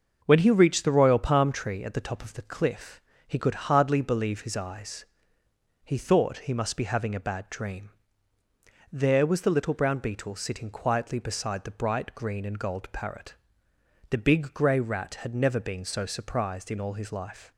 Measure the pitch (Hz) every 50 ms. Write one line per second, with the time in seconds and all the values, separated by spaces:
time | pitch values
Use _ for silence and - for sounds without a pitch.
0 | _ _ _ _ _ - 147 165 170 233 233 190 180 165 - - - 156 139 143
1 | 135 131 127 117 - - 147 139 139 139 135 - - 107 98 95 120 113 - 127
2 | - - 127 - - - - - - _ - - 170 131 - - - - - -
3 | _ _ _ _ _ _ - 135 - 135 - - - - 147 143 143 135 143 139
4 | 131 - 123 113 110 107 104 101 - 117 107 110 92 92 95 104 104 - - -
5 | - _ _ _ _ _ _ _ _ _ _ _ _ _ _ _ _ - 143 123
6 | - - 180 170 113 - - - - - 123 117 113 - - - 123 - 123 117
7 | 113 110 104 98 - 107 95 95 98 _ - - 110 101 95 95 101 104 _ _
8 | _ _ _ _ _ _ _ _ _ _ _ _ _ - _ _ _ _ - 135
9 | 139 135 135 135 147 151 185 175 - 208 170 143 - - 143 - 143 135 139 131
10 | - 117 101 - - 104 98 - - - 123 - 113 107 101 - - 123 117 117
11 | 117 - 127 120 - 113 104 - - 110 101 98 - - 104 - 123 110 107 120
12 | - - - - 117 107 101 101 98 101 104 104 - 101 90 95 - - - -
13 | - 101 - - - - - _ _ _ _ _ _ _ _ _ _ _ _ _
14 | - _ - 117 104 139 151 165 147 139 _ - 147 139 135 135 120 113 110 95
15 | - - - - - 120 117 120 131 135 120 113 104 104 95 90 92 - - -
16 | 98 - - - - - - 127 107 98 92 92 - - 113 101 101 101 101 104
17 | 104 - 107 98 92 101 - - - - _